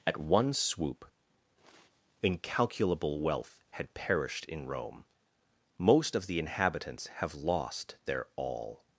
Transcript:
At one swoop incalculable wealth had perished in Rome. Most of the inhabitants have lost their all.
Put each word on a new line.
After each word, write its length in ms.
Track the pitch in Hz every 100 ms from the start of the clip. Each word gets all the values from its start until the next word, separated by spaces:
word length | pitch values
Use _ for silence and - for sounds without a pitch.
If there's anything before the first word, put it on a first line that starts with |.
At 120 | - -
one 360 | 78 98 135
swoop 520 | 139 - - 76 - - _ _ _ _ _ - - - _ _ _
incalculable 960 | 101 87 - - 120 - 98 82 78 73
wealth 380 | 78 69 - - _
had 220 | - 69
perished 520 | - - 87 65 -
in 220 | - 80 65
Rome. 380 | 67 57 57 - _ _ _ _ _ _ -
Most 380 | 92 147 160
of 120 | 110 98
the 120 | 85
inhabitants 680 | 80 - 92 80 - 62 - -
have 180 | 80
lost 640 | 76 76 87 62 - - - -
their 200 | 65 - -
all. 460 | 65 60 55 55 _